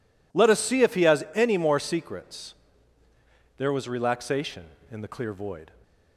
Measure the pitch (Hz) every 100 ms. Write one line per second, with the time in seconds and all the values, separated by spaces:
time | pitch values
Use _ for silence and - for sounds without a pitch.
0 | _ _ _ 170 226 214 - 262 233 185
1 | 165 151 - 214 240 190 160 143 - 170
2 | - 92 - - - - _ _ _ _
3 | _ _ _ _ _ _ 139 139 120 123
4 | 120 123 - 139 147 98 82 - _ 110
5 | 104 - 113 95 101 82 80 _ _ _
6 | _